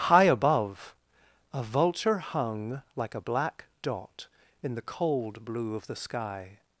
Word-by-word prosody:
High 175 +2 +11
above, 140 - +4 0.6
a 135 - -2
vulture 170 - +3
hung 125 - -3
like 115 -4 -4
a - - -6
black - - -1 0.2
dot - - -6 0.3
in 140 -4 -3
the 115 - -5
cold 120 - -2
blue 115 -2 -4
of 110 - -7
the - - -7
sky. 100 -4 -6
120 Hz, 140 wpm, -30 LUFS, 110-155 Hz, 0.6 s, High